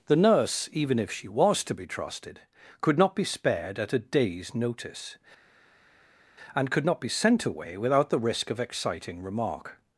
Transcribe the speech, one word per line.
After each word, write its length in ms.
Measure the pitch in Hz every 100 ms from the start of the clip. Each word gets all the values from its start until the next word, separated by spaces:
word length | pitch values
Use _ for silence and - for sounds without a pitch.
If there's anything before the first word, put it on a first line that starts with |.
| -
The 80 |
nurse, 520 | 151 214 190 107 - -
even 260 | 156 143 117
if 140 | 98
she 160 | - 98
was 360 | 107 190 -
to 120 | -
be 100 | 117
trusted, 560 | 92 - 73 - - - _ _ - -
could 160 | - 151
not 180 | 185
be 80 | -
spared 540 | 185 - 143 92 87 101
at 160 | 104
a 60 | 131
day's 560 | 107 147 110 87 90
notice, 640 | 113 120 117 - - - - _ - _ _ _ _ _ _ _ _ _ - - 139
and 160 | 135
could 140 | 165 151
not 160 | 165
be 80 | 117
sent 340 | - 220 233
away 320 | 120 76 78 95
without 340 | 120 139 147
the 100 | 139
risk 300 | 113 107 -
of 100 | 113
exciting 600 | 120 - - 85 - 87
remark. 600 | 95 107 107 76 - - _